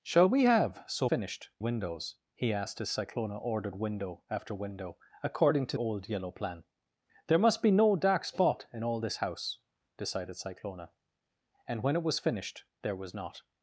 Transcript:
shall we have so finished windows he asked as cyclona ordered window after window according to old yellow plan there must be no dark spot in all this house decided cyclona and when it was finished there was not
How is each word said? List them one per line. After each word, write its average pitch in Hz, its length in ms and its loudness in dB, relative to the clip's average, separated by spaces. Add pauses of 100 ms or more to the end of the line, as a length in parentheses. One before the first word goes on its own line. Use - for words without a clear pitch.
shall 175 240 6
we 262 160 4
have 202 440 4
so - 220 0
finished 120 520 -2
windows 101 580 -4 (180)
he 113 200 -2
asked 101 260 -4
as 107 100 -4
cyclona 104 480 -4
ordered 107 400 -4
window 101 520 -4
after 107 260 -6
window 98 420 -8 (240)
according 139 460 2
to - 100 -4
old 110 340 -2
yellow 92 220 -2
plan 87 320 -6 (640)
there 160 100 4
must 214 240 4
be 214 100 6
no 208 240 6
dark 190 280 2
spot - 500 0
in 113 100 -6
all 117 160 -2
this 110 180 -4
house - 440 -6 (380)
decided 92 380 -6
cyclona 92 540 -10 (760)
and 117 160 -4
when 143 120 2
it 170 80 0
was 156 160 0
finished - 440 -4 (180)
there 104 140 -2
was 95 180 -8
not 92 300 -10 (180)